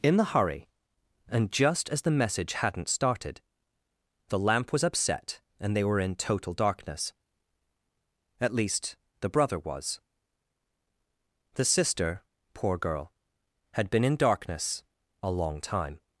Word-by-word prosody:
In 150 +7 +7
the 225 - +6
hurry, - - +1 0.6
and 110 -4 +1
just 145 +8 +3
as 150 -1 -1
the 165 - +2
message 120 -9 +1
hadn't - - -2
started, 125 -6 0 0.9
the 100 - 0
lamp 110 +4 +2
was 150 - +3
upset 175 - +1 0.2
and 105 +1 -2
they 105 - +3
were 100 0 +2
in 95 -1 -1
total 95 -2 -2
darkness 100 +2 -1 1.3
at 125 0 +1
least, 110 -4 0 0.3
the - - -1
brother - - +3
was. - - -5 1.5
The 130 - 0
sister, 95 - +3 0.3
poor 95 - 0
girl, 80 -4 -4 0.6
had 105 -4 -1
been 115 0 +4
in 135 +4 +4
darkness 145 -2 +1 0.4
a 95 - -3
long 80 -5 -2
time. 80 -6 -4
105 Hz, 135 wpm, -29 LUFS, 95-135 Hz, 1.5 s, In